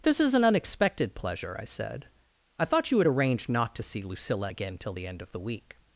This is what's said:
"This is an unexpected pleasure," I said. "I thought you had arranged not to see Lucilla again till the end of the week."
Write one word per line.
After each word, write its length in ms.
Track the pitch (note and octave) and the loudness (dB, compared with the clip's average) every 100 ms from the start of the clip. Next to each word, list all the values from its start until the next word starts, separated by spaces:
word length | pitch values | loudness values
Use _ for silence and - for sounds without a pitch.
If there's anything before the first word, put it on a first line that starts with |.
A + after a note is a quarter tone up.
"This 160 | D#4 D4 | 2 4
is 140 | D4 | 4
an 100 | B3+ | 6
unexpected 680 | A3+ G#3 - - G3 - A#2 | 6 4 0 0 0 2 -4
pleasure," 400 | - F#2 F2 F2+ - | -2 -6 -6 -8 -8
I 60 | |
said. 420 | G#2+ - G#2+ A#2+ - _ _ _ _ - | -6 -4 -4 -8 -14 _ _ _ _ -4
"I 80 | |
thought 260 | D#3+ D#4+ D#4 | 2 2 4
you 80 | A#3+ | 4
had 80 | E3 | 4
arranged 440 | C3 C3+ A#2+ - | 4 2 0 0
not 260 | A#2+ A2+ - | 0 -2 -4
to 60 | |
see 200 | G#2+ G#2+ | -6 -6
Lucilla 460 | G2 F#2+ - G#2+ G2 | -6 -6 -2 -2 -2
again 320 | - G2 F#2 | -6 -8 -6
till 160 | G#2+ | -8
the 140 | F#2 F#2 | -6 -8
end 160 | F2+ | -10
of 100 | F2 | -10
the 80 | F2+ | -8
week." 360 | G2+ A2+ _ - _ | -8 -8 _ -20 _